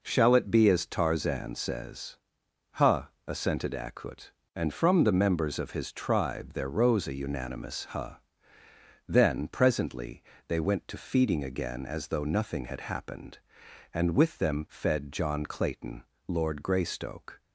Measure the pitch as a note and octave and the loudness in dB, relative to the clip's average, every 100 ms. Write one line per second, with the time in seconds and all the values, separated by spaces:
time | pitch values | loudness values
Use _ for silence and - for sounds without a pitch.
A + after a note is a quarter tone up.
0 | - - A#2+ B2 G#2 A2+ G#2+ F2+ - - | 0 4 6 6 6 6 8 6 0 0
1 | E2 E2 E2+ C2 A1 A#1 - A#1+ A1+ A#1 | 2 2 0 -2 -6 -6 -6 -6 -8 -12
2 | - - _ _ _ _ _ - C#3+ D#2 | -14 -16 _ _ _ _ _ 4 4 4
3 | C#2 _ - D2+ - D2+ D2 C2 A#1 - | -2 _ -8 -4 -2 0 -2 -4 -8 -10
4 | - - - _ _ F#2 D#2+ - E3+ F#3+ | -12 -12 -20 _ _ -2 -2 2 2 4
5 | A2+ F#2 G2+ F2 D#2 - D2 D#2 C2+ - | 4 4 4 2 0 -2 -6 -6 -6 -8
6 | - A2 D2+ A1 B1+ C#2+ C#2 D#2+ B2 A2 | -2 0 0 -4 -8 -6 -4 2 2 2
7 | D2 C#2 C#2 C#2 B1 A#1+ A#1 - - - | 0 -4 -4 -4 -4 -8 -8 -10 -8 -8
8 | A1+ - _ _ _ - - - - - | -8 -12 _ _ _ -20 -20 -20 -20 -20
9 | - G2+ G2+ C2 D2 - B2+ B2 D#2 B1 | 0 4 4 2 -6 2 2 4 -4 -4
10 | A#1 A#1 _ - _ E2 E2 G2 - - | -8 -10 _ -20 _ 0 0 -2 -4 -14
11 | - C3 A#2+ D#2+ C2+ C2 B1 A#1+ C2 D#2 | -2 2 2 0 -2 -4 -4 -6 -6 -6
12 | - D2+ D2 F#2+ G#2+ D2 C2 C2+ - - | -4 -2 0 0 0 -6 -6 -10 -6 -8
13 | - - - - _ - - - - E2+ | -8 -12 -14 -18 _ -20 -20 -20 -8 0
14 | E2+ F2 D#3+ - E2+ D2 D2+ - F#2+ D2+ | 2 4 2 2 0 0 -6 -4 -2 -2
15 | C#2+ - D#2+ D2 D2+ - D#2 C2 A#1 A#1 | -4 -4 -2 -2 -4 -2 -4 -4 -10 -12
16 | - _ - E2+ D#2+ D2+ E2+ F#2+ F2 - | -16 _ -4 -2 -2 -2 -2 0 0 -6
17 | A1+ - - - _ | -8 -10 -16 -20 _